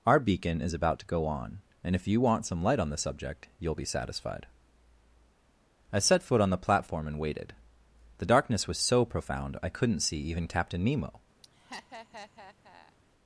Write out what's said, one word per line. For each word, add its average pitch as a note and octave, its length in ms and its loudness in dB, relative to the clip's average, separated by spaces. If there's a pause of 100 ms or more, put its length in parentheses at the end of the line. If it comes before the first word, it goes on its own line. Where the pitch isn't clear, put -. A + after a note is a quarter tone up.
Our C3+ 140 6
beacon F2 420 0
is E2 120 -2
about D#2+ 260 2
to - 60 -18
go E2 220 -2
on, D2 340 -6 (220)
and F2+ 120 0
if - 120 -2
you G#2 120 4
want A2+ 280 2
some E2+ 160 -2
light B2 160 2
on D#2+ 100 0
the D2 80 -4
subject, C#2+ 520 -6 (100)
you'll D#2+ 160 -2
be C#2+ 100 -6
satisfied." - 600 -6 (1500)
I G2+ 60 2
set F3+ 240 4
foot A#2+ 180 4
on G2 80 6
the F#2 80 2
platform F2 500 0
and D2+ 120 -6
waited. D2+ 340 -4 (640)
The - 80 -4
darkness A#2 420 4
was - 120 -4
so B2 260 4
profound C#2 560 -6
I - 80 -4
couldn't A2 300 0
see - 180 -2
even E2 300 -2
Captain F2 360 -2
Nemo. A#2+ 380 -2 (2000)